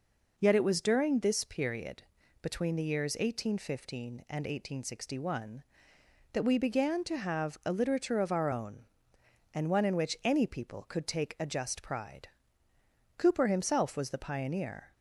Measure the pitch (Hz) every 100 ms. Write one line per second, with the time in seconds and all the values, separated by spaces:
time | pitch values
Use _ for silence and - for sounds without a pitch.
0 | _ _ _ _ 202 208 185 175 - 240
1 | 302 262 202 220 - - 127 117 73 -
2 | - _ _ _ - - 170 165 156 151
3 | 147 - 226 - 220 208 - 135 - 127
4 | 120 120 - 147 143 143 - 135 - 120
5 | - 131 170 143 107 123 - _ - -
6 | _ _ - - 233 254 254 262 285 339
7 | 349 311 185 160 156 - - 185 262 269
8 | - 226 185 175 156 123 107 101 - _
9 | _ _ _ _ _ 156 156 196 202 180
10 | 160 - 226 294 214 - 117 104 - 170
11 | 151 165 151 - 156 143 127 - - 127
12 | 101 67 - _ _ _ _ _ _ _
13 | _ - 349 349 240 185 - 294 156 -
14 | 139 - - 139 131 180 135 107 - _